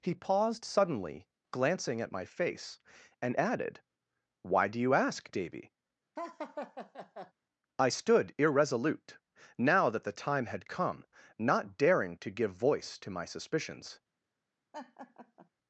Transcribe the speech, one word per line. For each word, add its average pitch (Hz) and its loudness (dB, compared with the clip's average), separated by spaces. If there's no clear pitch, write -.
He 175 0
paused 214 0
suddenly 101 0
glancing 131 0
at 107 -6
my - -6
face, - -6
and 123 -2
added, - -2
"Why 95 4
do 110 -4
you 127 4
ask, 240 0
Davy?" 82 -8
I 131 6
stood - 4
irresolute, 143 2
now 151 4
that 110 -2
the 101 -4
time 139 -4
had 98 -10
come 117 -6
not 117 0
daring 139 2
to 110 -10
give 101 -2
voice 113 0
to - -12
my 87 -6
suspicions. - -6